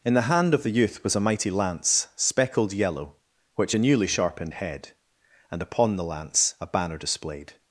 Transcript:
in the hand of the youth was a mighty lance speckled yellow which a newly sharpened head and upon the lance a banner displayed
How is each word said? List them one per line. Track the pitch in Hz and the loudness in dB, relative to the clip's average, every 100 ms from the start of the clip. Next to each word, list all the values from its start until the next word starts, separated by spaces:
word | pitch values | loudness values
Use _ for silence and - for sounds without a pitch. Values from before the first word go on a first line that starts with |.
in | 120 | 4
the | 123 | 2
hand | 120 175 175 | 4 2 4
of | 147 | 2
the | 113 | 2
youth | 110 107 - | 2 2 0
was | 98 | -2
a | 104 | 2
mighty | 104 107 104 | 2 0 -2
lance | 95 95 82 - - - | 0 -2 -2 0 0 -2
speckled | - - - 131 - 107 | -4 -2 0 2 2 0
yellow | 98 98 73 73 _ _ _ _ | 0 0 -2 -8 _ _ _ _
which | - 95 | -4 0
a | 110 | 2
newly | 127 135 95 | 4 4 2
sharpened | - 87 - 80 | 0 -2 -2 -10
head | - 95 71 - _ _ _ _ _ _ | -8 -8 -8 -14 _ _ _ _ _ _
and | 85 | -10
upon | 85 - 117 95 | -6 0 2 0
the | |
lance | 85 78 78 - - - | -4 -6 -4 -2 -2 -4
a | 85 | -4
banner | 95 87 78 | -4 -4 -6
displayed | 78 - 80 73 73 - _ | -6 -6 -8 -10 -14 -20 _